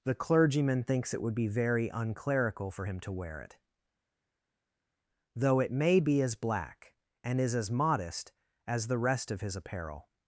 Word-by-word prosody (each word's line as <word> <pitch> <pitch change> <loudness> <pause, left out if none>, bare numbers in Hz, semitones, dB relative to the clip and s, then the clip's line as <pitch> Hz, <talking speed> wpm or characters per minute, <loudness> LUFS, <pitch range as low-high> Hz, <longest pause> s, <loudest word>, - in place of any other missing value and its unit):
The 130 -1 0
clergyman 145 -6 +4
thinks 130 0 -1
it - - -3
would 115 0 -2
be 115 -2 0
very 120 +1 +1
unclerical 115 -2 -2
for 95 0 -8
him 95 -1 -6
to 100 - -8
wear 85 -5 -8
it, - - -17 1.8
though 130 +1 +4
it 130 - +1
may 165 +9 +5
be 145 -3 +3
as 125 -4 -1
black, 105 - -5 0.3
and 125 +2 0
is 125 -2 +1
as 115 -2 -2
modest, 120 - 0 0.4
as 120 -1 -2
the 125 -1 0
rest 125 -1 0
of 105 - -5
his 100 -2 -5
apparel. 85 -7 -10
120 Hz, 170 wpm, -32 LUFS, 105-130 Hz, 1.8 s, may